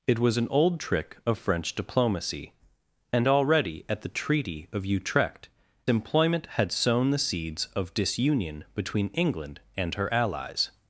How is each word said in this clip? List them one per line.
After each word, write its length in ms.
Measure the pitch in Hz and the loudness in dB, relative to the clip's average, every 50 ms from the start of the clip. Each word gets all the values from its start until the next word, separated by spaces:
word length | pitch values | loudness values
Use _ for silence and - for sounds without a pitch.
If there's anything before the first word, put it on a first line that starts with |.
| _ | _
It 120 | - 120 110 | 2 2 4
was 180 | 120 120 107 | 4 2 4
an 100 | 120 117 | 2 0
old 320 | - 127 143 160 185 175 156 | 2 4 4 4 4 2 -2
trick 380 | - - 95 80 - - - - _ | -2 0 0 0 0 -4 -14 -4 _
of 100 | 117 113 | 0 0
French 380 | - - - 87 85 80 - - | 0 0 0 0 0 0 -4 -4
diplomacy, 760 | - 98 - - 127 123 117 101 85 - - - 71 69 - _ _ _ _ _ _ _ _ _ _ _ _ - | -4 -6 0 2 2 2 4 0 0 -4 -6 -8 -8 -10 -12 _ _ _ _ _ _ _ _ _ _ _ _ 0
and 140 | 120 120 | 2 4
already 580 | 131 139 143 139 139 160 156 120 87 78 80 - | 4 4 4 4 4 2 2 2 -2 -6 -8 -4
at 140 | - 104 - | -4 -4 -4
the 80 | - 107 | -4 -8
Treaty 580 | - - - - 151 151 131 92 80 76 80 _ | -8 -6 -2 0 0 0 0 -4 -8 -8 -10 _
of 140 | - 104 95 | -6 -4 -2
Utrecht 640 | 98 101 92 - - - 143 113 - - - - - _ _ _ _ _ _ _ - | 0 -2 0 -2 0 2 2 0 0 -4 -14 -20 -20 _ _ _ _ _ _ _ 2
employment 580 | 120 110 110 - - 156 160 165 170 165 156 | 2 2 0 2 2 2 4 4 2 -2 -4
had 240 | - - - 107 87 | -6 -2 -2 -2 -2
sown 400 | - - - 123 117 120 127 139 | -2 -2 0 2 2 4 2 2
the 80 | 143 139 | 0 0
seeds 480 | - - - 85 80 80 78 - - - - | -2 -4 -4 -4 -6 -6 -6 -8 -10 -6 -4
of 200 | 104 92 87 _ | -4 -4 -2 _
disunion 680 | - 98 - - - 123 143 151 127 92 80 76 76 - - _ | -2 -2 -2 0 0 2 2 2 2 0 -4 -6 -10 -14 -8 _
between 340 | - 101 - - 104 101 98 - | -6 -6 -2 0 0 -2 0 0
England 460 | 165 175 165 117 82 73 73 71 - _ _ _ | 0 0 0 0 -2 -6 -10 -12 -16 _ _ _
and 180 | - 92 85 - | -4 -4 -4 -2
her 180 | 101 98 - | -4 -2 0
allies. 580 | 117 120 120 104 85 69 65 - - - - - _ _ _ | 0 0 0 0 -2 -6 -8 -8 -4 -4 -4 -4 _ _ _